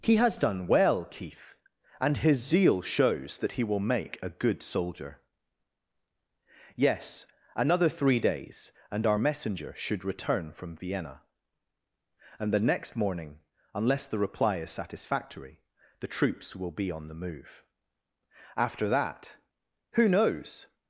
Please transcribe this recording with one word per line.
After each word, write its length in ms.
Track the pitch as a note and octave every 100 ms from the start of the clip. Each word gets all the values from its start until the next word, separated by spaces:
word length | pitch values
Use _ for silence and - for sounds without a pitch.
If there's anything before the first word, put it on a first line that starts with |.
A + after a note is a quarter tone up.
"He 140 | -
has 220 | A3 A#3 -
done 280 | B2+ F#2+
well, 400 | F2+ C3+ G3 G2+
Keith, 500 | E2+ - E2+ - - - _ _ _ -
and 180 | D3 B2
his 260 | D#3 C3+
zeal 380 | - F3+ F3+ F#2
shows 560 | - - B2+ D#2+ C2+ -
that 160 | G#2+
he 100 | -
will 160 | A2 G2+
make 400 | G#2 A#2+ D2+ -
a 80 | F#2
good 340 | - A#2+ G2
soldier. 560 | - G2 F2 E2+ C#2+ C#2 _ _ _ _ _ _ _ _ _ _ _ _ _ _ - -
Yes, 500 | C3+ G#2 - - - _ _ -
another 340 | C3 E3+ E3+
three 300 | - C#3 A#2+
days, 520 | G#2 D2+ C2+ - - _ _
and 160 | G#2 A2
our 100 | G#2+
messenger 580 | C3+ D3+ A2+ F2+ D2
should 300 | - - G2+
return 480 | F#2+ - - A#2 D#2
from 240 | - E2+ E2
Vienna; 460 | F2+ F#2+ D2+ C2+ _ _ _ _ _ _ _ _ _ _ - -
and 140 | G#2+
the 80 | G#2
next 340 | A2+ F3 -
morning, 460 | A#2 G2+ F2 D#2 D2+ _ _ _
unless 320 | G2 A#2 C3+ -
the 120 | G#2+
reply 400 | G2+ - A2+ F#2
is 120 | E2
satisfactory, 920 | - - - - C3+ - E2+ C2+ D2 _ _ _ _
the 120 | -
troops 420 | - C3 - -
will 180 | F#2+ F2+
be 200 | D#2+ G2
on 140 | D#2+ D#2
the 80 |
move. 500 | D#2+ F2+ D2+ - - _ _ _ _ _ _ _ - -
After 360 | - A#2+ - G#2
that, 480 | C3 G#2+ - - - _ _ _ _ _
who 180 | - A3
knows?" 560 | F#3 G#3 D#2 - - - _